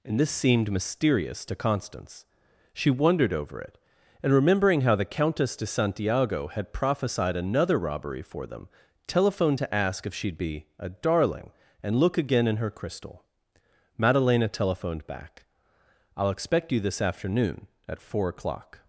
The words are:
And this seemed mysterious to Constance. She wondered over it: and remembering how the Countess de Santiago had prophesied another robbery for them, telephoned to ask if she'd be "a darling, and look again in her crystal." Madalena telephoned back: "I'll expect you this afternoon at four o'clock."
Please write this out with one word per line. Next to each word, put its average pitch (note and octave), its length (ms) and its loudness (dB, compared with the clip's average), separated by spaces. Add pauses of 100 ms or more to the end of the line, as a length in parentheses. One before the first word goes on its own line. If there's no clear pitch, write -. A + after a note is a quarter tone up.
And A2 160 0
this D3+ 120 2
seemed A#2 400 2
mysterious F#2+ 720 -2
to F#2+ 100 -6
Constance. F#2 680 -6 (480)
She - 160 0
wondered C#3+ 440 4
over C#2+ 280 -6
it: - 160 -16 (460)
and C3+ 100 4
remembering F3 480 4
how B2 140 4
the G2 180 -4
Countess D3+ 420 0
de G#2+ 120 -6
Santiago G#2 800 0
had G2+ 260 -8
prophesied A#2+ 600 -2
another B2 420 0
robbery D2 460 -4
for C2+ 240 -10
them, A1 200 -14 (380)
telephoned F3 540 2
to - 160 -4
ask G2 320 -2
if F#2+ 80 -6
she'd F2+ 240 -6
be D#2 300 -6 (100)
"a F2+ 100 -8
darling, D#3 640 0 (320)
and G#2+ 160 0
look F3 180 4
again B2 300 2
in G#2+ 100 0
her A2 120 -2
crystal." - 560 -12 (720)
Madalena A#2+ 500 4
telephoned F2+ 580 -2
back: - 380 -14 (720)
"I'll G2+ 140 0
expect E3 420 -2
you A#2 80 2
this G2 220 -2
afternoon G2 680 -2 (180)
at D#2+ 140 -10
four G2 300 -2
o'clock." - 480 -8 (100)